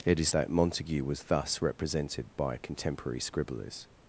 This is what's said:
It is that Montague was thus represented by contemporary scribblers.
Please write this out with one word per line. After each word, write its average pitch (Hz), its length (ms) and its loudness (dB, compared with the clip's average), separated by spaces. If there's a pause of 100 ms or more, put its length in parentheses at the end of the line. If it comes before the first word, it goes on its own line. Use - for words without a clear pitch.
It 87 160 6
is 78 120 4
that 78 180 4
Montague 80 560 2
was 71 200 -2
thus - 360 0
represented 73 760 -2
by 65 220 0
contemporary 69 640 -4
scribblers. 60 680 -4 (220)